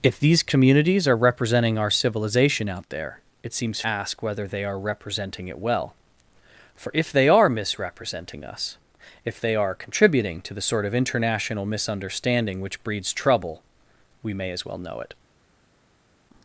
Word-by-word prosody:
If 130 -2 +3
these 160 +3 +6
communities 150 +7 +5
are 130 - +6
representing 120 -1 +3
our 105 -1 -1
civilization 110 +2 +2
out 95 -3 -8
there, - - -8 0.2
it - - -10
seems 110 -4 -3
ask 100 -3 -3
whether 105 -2 -5
they 100 +1 -5
are 100 -1 -5
representing 100 -2 -6
it 90 - -11
well; - - -2 0.8
for - - -10
if 160 +1 -1
they 135 +1 +5
are 210 +2 +8
misrepresenting 105 -5 -6
us, - - -7 0.5
if - - -7
they 115 -1 0
are 100 -3 -1
contributing 120 - +2
to 100 - -12
the 100 - -9
sort 105 +2 0
of 100 - -4
international 115 -5 -1
misunderstanding 105 0 -2
which 95 - -9
breeds 105 -4 -3
trouble, - - 0 0.6
we 105 -2 -5
may 95 -1 -5
as 90 +1 -6
well - - -9
know 90 -2 -11
it. - - -12
110 Hz, 155 wpm, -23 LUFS, 100-125 Hz, 0.8 s, are